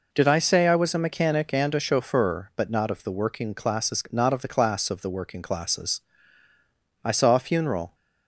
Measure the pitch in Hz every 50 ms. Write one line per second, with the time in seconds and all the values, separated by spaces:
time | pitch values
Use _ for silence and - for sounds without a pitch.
0 | _ _ _ - 135 143 147 165 160 - 196 175 175 170 170 170 175 165 - 170
1 | 165 165 - - 165 160 147 151 156 - - 135 139 147 147 147 - - 147 127
2 | - - - 131 110 92 82 85 95 _ _ - 107 - 113 110 107 107 101 -
3 | - 107 92 98 107 110 - - 120 107 98 - - 117 107 110 - - 113 -
4 | - - - 117 120 131 135 127 - - - - 120 110 104 95 - - 98 90
5 | - 95 92 95 87 - - 90 85 - 95 85 85 - - - 87 - - -
6 | _ _ _ _ _ _ _ _ _ _ _ _ _ _ _ _ _ _ _ _
7 | _ 113 110 - 135 120 120 127 - - 165 165 160 147 107 85 85 87 _ _
8 | _ _ _ _ _